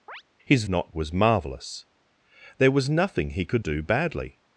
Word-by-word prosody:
His 130 -7 +4
not 90 -2 -3
was 80 0 -6
marvellous. 110 0 0 0.7
There 130 0 +6
was 140 0 +1
nothing 165 - 0
he 90 +4 -4
could 115 +4 -2
do 75 0 -3
badly. 75 - -2
105 Hz, 145 wpm, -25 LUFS, 80-130 Hz, 0.7 s, There